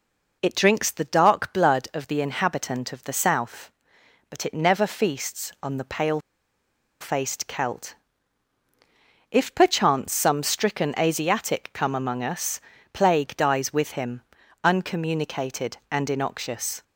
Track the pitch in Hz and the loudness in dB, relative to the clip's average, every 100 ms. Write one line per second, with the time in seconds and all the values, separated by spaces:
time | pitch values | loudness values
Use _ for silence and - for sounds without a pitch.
0 | _ _ _ _ 180 - 196 214 - - | _ _ _ _ -2 4 4 4 -2 -4
1 | 151 170 180 - - 190 165 131 - 160 | 0 6 6 4 -2 2 4 4 -2 -10
2 | 135 147 143 - 185 147 - 127 127 131 | -4 -2 -2 0 0 -2 -4 -6 -6 -10
3 | - - 185 147 117 - - _ _ _ | -8 0 0 0 -2 -12 -20 _ _ _
4 | _ _ _ - 147 - 165 190 208 - | _ _ _ -8 -6 0 2 4 0 0
5 | 202 135 - - - - 139 135 131 - | -2 -2 -8 -8 -12 -8 -6 -6 -6 -2
6 | 156 151 - _ _ _ _ _ _ _ | 0 0 -4 _ _ _ _ _ _ _
7 | - 143 135 - - - 127 - - - | -4 -2 -2 -6 -8 -4 -4 -4 -14 -18
8 | _ _ _ _ _ _ _ _ _ _ | _ _ _ _ _ _ _ _ _ _
9 | _ _ _ 240 262 - 370 - 175 135 | _ _ _ 2 2 4 4 6 4 2
10 | - - 165 147 147 - 214 - 151 - | -2 0 2 2 -2 0 -2 0 -4 0
11 | 165 160 160 220 - 147 - - 139 135 | 0 0 0 0 0 -4 -6 -4 -2 -2
12 | 131 123 123 175 - - - - _ - | -4 -4 -4 -4 -6 -8 -14 -20 _ 2
13 | 190 165 143 - 143 135 135 147 151 - | 4 4 0 0 2 2 0 -2 -2 -4
14 | 123 123 _ _ _ _ 170 185 175 175 | -6 -8 _ _ _ _ 2 2 0 -4
15 | 160 160 151 - 131 - 123 - _ 143 | -2 -2 -2 -4 -6 -4 -8 -8 _ -2
16 | 139 135 139 - - 120 - - _ | 0 -2 -2 -4 -10 -6 -8 -10 _